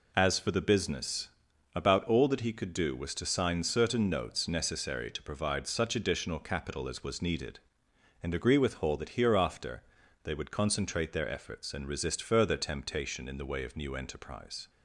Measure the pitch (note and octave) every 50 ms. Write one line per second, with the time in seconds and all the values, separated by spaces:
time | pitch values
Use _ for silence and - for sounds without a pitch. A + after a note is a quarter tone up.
0 | _ _ _ G2 F#2+ F#2+ F2+ - - - F2+ F#2+ - - G#2 G2 F2+ - D2 B1+
1 | - - - - - - _ _ _ _ _ _ _ _ _ F2+ E2 G2+ F#2+ G2
2 | - - A2+ A#2+ C#3+ C#3+ C#3 - A#2 A#2 A2 - A2 F#2 E2+ - E2+ D2 C2 B1+
3 | C#2 C#2 - - F2 - - - F2+ F2 F2 F2 E2 - - A#2+ A#2 A2 B2 A#2
4 | G#2+ F#2+ E2+ C2 A#1 A1+ - - - - E2+ E2 - - D#2+ - - D#2 C2+ B1
5 | A#1 A1+ - - - - D2 C#2 D#2 D2 C#2+ C#2+ C#2 - - - A#2 A2 - A#2+
6 | G2 - E2+ - - F#2 E2 D2+ - - F#2 E2 - - - - C2 C2 B1 -
7 | - C#2+ C2+ - F2+ F2 E2+ C2+ C2 A1 - - _ _ _ _ _ _ _ _
8 | _ _ _ _ - F2 E2 E2+ - A#2 C3+ C#3+ C3+ A#2+ - - - D#2 D2 C#2+
9 | D2+ - - B2 A#2+ A#2 G#2+ F#2+ F2+ D#2 - - - B1 B1 - _ - _ _
10 | _ _ _ _ _ E2 D#2 C#2+ D2 - - - G#2 G#2 - - G2 - - E2+
11 | E2 D#2 - E2 D2 G#1+ C2+ C2+ - - - - - - - C#2+ C#2 C#2 D2 C#2+
12 | - D#2+ - - - - A2+ A2+ A2 E2+ D#2+ C#2+ - - D2 C#2 C2 - - D2+
13 | C#2 - - - B1+ B1 C2+ C#2 C#2 C2+ C#2 C2+ B1+ A#1 - D2 C#2+ C2+ C2+ C2
14 | C2 B1 - - - - B1+ G1+ G1+ - - - - - _ _